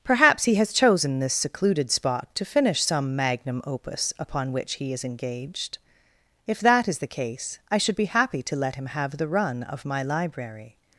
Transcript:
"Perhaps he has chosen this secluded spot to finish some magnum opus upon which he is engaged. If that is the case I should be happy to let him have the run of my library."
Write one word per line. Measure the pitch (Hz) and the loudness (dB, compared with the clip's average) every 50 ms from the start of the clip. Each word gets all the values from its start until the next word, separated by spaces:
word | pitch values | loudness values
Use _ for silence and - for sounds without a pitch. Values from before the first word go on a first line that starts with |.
| _ | _
"Perhaps | - 254 240 302 294 - - - | 2 6 8 8 6 6 6 2
he | 240 220 | 2 4
has | 196 220 - - | 4 2 2 4
chosen | - 262 247 196 170 - 139 135 131 | 6 6 6 6 6 4 0 0 0
this | 135 131 - | 0 0 0
secluded | - - 143 - - 190 202 196 151 135 120 | -2 -2 -4 -2 0 2 2 2 2 0 0
spot | - - - 139 123 123 - _ _ | -2 0 0 0 -2 -2 -6 _ _
to | - 196 | -8 -8
finish | - - 294 277 226 151 - | 0 2 4 4 4 2 2
some | - - 170 147 139 135 131 | 0 0 0 0 0 0 0
magnum | 139 135 131 123 117 _ 135 123 127 - | 0 0 0 0 -2 _ -6 -6 -4 -4
opus | 147 135 123 - - - - - - - | -6 -6 -6 -6 -10 -6 -6 -6 -6 -4
upon | - 147 - - 143 131 131 127 | -8 -8 -4 -4 -4 -4 -2 -4
which | 131 - - - | -4 -4 -6 -8
he | - 139 131 131 | -6 -4 -4 -4
is | 123 - | -4 -6
engaged. | 127 123 120 131 123 120 123 131 151 185 - - - - _ _ _ _ _ _ _ _ _ _ _ _ _ _ | -8 -6 -6 -6 -6 -6 -6 -10 -10 -8 -10 -10 -10 -10 _ _ _ _ _ _ _ _ _ _ _ _ _ _
If | - 214 - | -6 -4 2
that | 202 240 240 247 240 | 4 4 4 6 2
is | 208 151 - | 0 -2 -4
the | 147 | -6
case | - - - 127 117 117 - - - - - _ _ | -8 -4 -6 -4 -4 -6 -8 -12 -12 -12 -14 _ _
I | 208 | 0
should | 208 - - 196 | 0 2 0 0
be | - 214 | 0 -2
happy | - - 233 254 - - 135 - | 2 2 2 2 2 -2 -6 -4
to | - 156 | -4 -2
let | 139 135 131 127 | -2 -2 -2 -2
him | 135 135 | -6 -10
have | 127 - 151 143 139 143 | -6 -4 -4 -4 -4 -2
the | 143 160 | -4 -4
run | 151 165 202 208 151 123 123 120 | 0 0 0 0 0 -2 -6 -6
of | - 123 - - | -8 -10 -8 -6
my | 143 139 139 | -4 -4 -2
library." | 131 135 147 160 175 170 - 135 123 113 110 107 110 113 _ _ _ _ _ | -2 -2 -2 -2 -2 -4 -6 -8 -10 -10 -12 -14 -16 -18 _ _ _ _ _